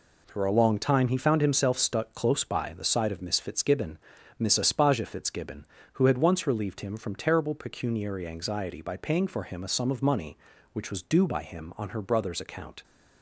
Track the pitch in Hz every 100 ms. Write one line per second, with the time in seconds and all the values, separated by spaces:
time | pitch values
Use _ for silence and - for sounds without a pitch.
0 | _ _ - 104 98 107 113 104 - 139
1 | 127 127 151 156 143 139 131 127 - 117
2 | - - 120 110 - 85 78 82 - 117
3 | 110 90 90 - - - - 139 82 78
4 | - - - - 110 - 98 - 147 123
5 | 101 92 - - 76 73 - - - -
6 | 131 123 165 185 - 113 101 - 98 107
7 | 113 95 - 165 147 151 - - 120 113
8 | 104 98 85 82 87 104 92 78 82 90
9 | - 165 190 110 92 90 92 - 127 127
10 | 135 123 78 - - - _ 113 - 98
11 | - 165 185 80 73 85 80 - 101 110
12 | 98 113 95 85 - - - - _ _
13 | _ _